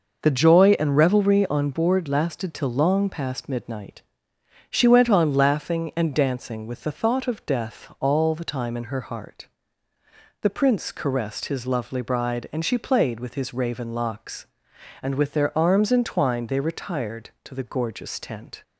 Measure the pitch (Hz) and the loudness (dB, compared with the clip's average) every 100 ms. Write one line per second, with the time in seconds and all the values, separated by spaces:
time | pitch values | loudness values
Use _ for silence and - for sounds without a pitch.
0 | _ _ 156 123 160 170 196 202 147 139 | _ _ 0 4 6 8 8 6 2 4
1 | 165 208 202 202 202 147 143 135 170 185 | 4 4 4 2 2 0 -2 0 0 0
2 | 151 143 165 - 180 - 135 120 165 196 | 0 -2 -2 -4 -8 -4 -2 2 2 2
3 | 202 - 131 127 - 127 - 107 98 - | 0 -2 -6 -6 -6 -6 -6 -10 -10 -16
4 | _ _ _ _ _ _ _ - 240 240 | _ _ _ _ _ _ _ 0 6 6
5 | 240 190 156 135 139 151 - 165 165 - | 6 4 4 4 2 2 -2 -4 -2 -2
6 | 165 139 135 127 - 110 110 120 156 - | 0 2 0 -2 -8 -8 -8 -6 -6 -2
7 | 226 254 254 220 - 131 113 - - - | -2 0 -4 -6 -2 -2 -2 -10 -20 -4
8 | 139 147 160 156 165 139 120 120 113 131 | 0 2 0 -2 -6 -4 -4 -4 -6 -8
9 | - 117 98 - - _ _ _ _ _ | -6 -10 -10 -18 -20 _ _ _ _ _
10 | _ - - _ 196 - 269 208 - - | _ -20 -20 _ -4 2 2 2 -4 -4
11 | 143 131 107 - - 135 123 123 117 127 | -2 -2 -4 -8 -6 -6 -2 -2 -2 -6
12 | 120 123 120 120 - 160 160 240 - 254 | -2 -2 -2 -4 -4 -6 -2 -4 0 2
13 | 139 117 123 - 131 123 123 123 117 117 | 2 -2 -6 -6 -6 -2 -4 -4 -6 -2
14 | 117 110 - - - _ _ _ - - | -4 -4 -12 -14 -16 _ _ _ -20 -8
15 | 135 135 143 156 143 160 165 196 208 247 | -4 -2 0 0 0 2 2 2 2 0
16 | 233 - 135 120 117 135 147 - - 165 | 0 0 0 0 -2 -2 -2 -6 -8 -4
17 | 110 113 - _ - 131 123 131 120 - | -4 -8 -14 _ -12 -10 -6 -4 -4 -6
18 | - - - 107 110 - _ | -10 -12 -10 -10 -12 -20 _